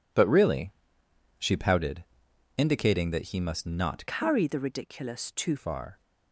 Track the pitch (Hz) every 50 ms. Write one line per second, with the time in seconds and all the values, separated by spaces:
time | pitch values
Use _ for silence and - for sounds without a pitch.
0 | _ _ _ 120 101 90 131 190 214 147 76 65 80 95 _ _ _ _ _ _
1 | _ _ _ _ _ _ _ _ - - 98 - - 104 92 87 80 69 73 82
2 | - _ _ _ _ _ _ _ _ _ _ - 143 156 151 - - 110 98 90
3 | 85 85 82 82 - - - 92 90 85 82 - - 85 82 87 90 82 - -
4 | - - - - 320 320 311 240 175 143 - 139 131 135 - - - _ - -
5 | 143 117 120 - - - _ - - 180 147 - - 85 73 67 60 - - _
6 | _ _ _ _ _ _